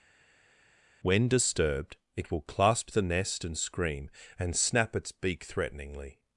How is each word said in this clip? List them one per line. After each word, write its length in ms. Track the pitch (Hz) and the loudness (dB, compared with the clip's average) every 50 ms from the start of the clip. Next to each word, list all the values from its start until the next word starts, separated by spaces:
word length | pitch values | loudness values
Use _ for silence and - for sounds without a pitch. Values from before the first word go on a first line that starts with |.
| _ _ _ _ _ _ _ _ _ _ _ _ _ _ _ _ _ _ _ _ | _ _ _ _ _ _ _ _ _ _ _ _ _ _ _ _ _ _ _ _
When 240 | - 92 95 107 120 | 2 4 4 6 6
disturbed 680 | 120 127 123 - - - - 82 76 69 69 80 _ - _ _ _ _ | 4 4 4 2 2 2 2 2 2 2 -2 -6 _ -14 _ _ _ _
it 160 | - - - | -10 -6 -4
will 120 | 90 80 | -6 -6
clasp 500 | - - - - 98 104 117 - - - | -6 -6 0 4 4 4 4 2 -4 0
the 100 | - 110 | 0 0
nest 420 | 95 90 85 90 98 - - - - | 2 2 0 0 0 -2 -6 -6 -6
and 140 | 85 80 - | -6 -6 -6
scream, 500 | - - - - 87 80 73 69 71 76 _ - - - - - | -8 -8 -4 -2 -2 -2 -2 -4 -8 -12 _ -20 -20 -20 -8 -6
and 160 | 92 87 80 | -4 -2 0
snap 400 | - - - - 120 113 - - | 0 0 2 2 2 2 2 -2
its 160 | 101 - - | -6 -6 -6
beak 320 | - _ - 95 87 - | -10 _ -2 -2 -2 -4
threateningly. 760 | - - - 98 85 - - 73 69 71 71 71 69 67 - _ _ _ _ | -8 -8 -4 -4 -4 -4 -6 -10 -12 -10 -10 -12 -12 -14 -16 _ _ _ _